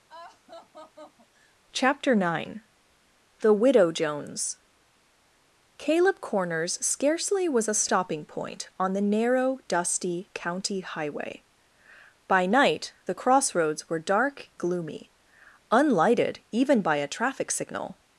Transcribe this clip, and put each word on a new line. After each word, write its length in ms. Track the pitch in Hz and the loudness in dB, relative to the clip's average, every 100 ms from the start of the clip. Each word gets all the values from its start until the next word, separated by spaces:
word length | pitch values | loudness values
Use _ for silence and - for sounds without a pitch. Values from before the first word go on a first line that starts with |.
| _ 330 349 _ _ 339 - 320 349 - 302 _ _ _ _ _ _ | _ -20 -20 _ _ -20 -20 -20 -20 -20 -20 _ _ _ _ _ _
CHAPTER 440 | - 262 269 285 220 | -2 0 0 0 2
nine 460 | 175 160 - 214 _ _ _ _ _ _ _ _ | 0 -4 -8 -16 _ _ _ _ _ _ _ _
THE 120 | 220 | 2
WIDOW 380 | 208 247 247 175 | 6 6 6 4
JONES 680 | 165 156 147 - - - - _ _ _ _ _ _ _ _ _ _ _ - | 2 -4 -4 -10 -8 -8 -10 _ _ _ _ _ _ _ _ _ _ _ -8
Caleb 420 | - 320 370 381 | -2 2 2 0
Corners 640 | - 202 175 165 175 - | -4 -2 -2 -2 -4 -4
scarcely 640 | - - 277 330 - 403 359 | -4 0 0 0 -2 0 0
was 200 | 247 214 | 0 0
a 80 | 208 | -2
stopping 500 | - 202 180 156 151 | 2 0 0 -6 -8
point 440 | - - - - - | -10 -10 -12 -16 -4
on 140 | 190 | -2
the 80 | 196 | 0
narrow, 580 | 202 214 233 254 262 262 - | 0 2 2 2 0 -4 -2
dusty, 640 | 175 175 - 185 175 - | -2 -2 -4 -4 -6 -8
county 460 | - 175 180 - 196 | -8 -6 -6 -6 -6
highway. 640 | 175 165 151 147 - - _ _ _ _ - - - _ - | -6 -8 -6 -6 -10 -12 _ _ _ _ -20 -20 -20 _ 0
By 200 | 190 185 | 2 4
night 480 | 247 233 156 - _ - | 4 4 2 -6 _ -10
the 80 | |
crossroads 760 | 180 254 269 254 180 156 156 - | -2 4 4 4 0 0 -2 -6
were 120 | 165 | -6
dark 500 | 160 202 277 277 - - | 0 0 0 -4 -20 -6
gloomy, 540 | 175 180 165 - - _ _ _ - _ _ | -4 -4 -6 -12 -18 _ _ _ -20 _ _
unlighted 680 | 220 302 190 175 220 143 - _ | 4 4 4 4 4 0 -4 _
even 300 | 214 269 254 | -2 2 4
by 160 | 170 147 | 2 0
a 100 | 143 | -2
traffic 440 | - 240 262 - | -4 -4 -4 -6
signal. 480 | - - - - - _ | -4 -6 -8 -10 -14 _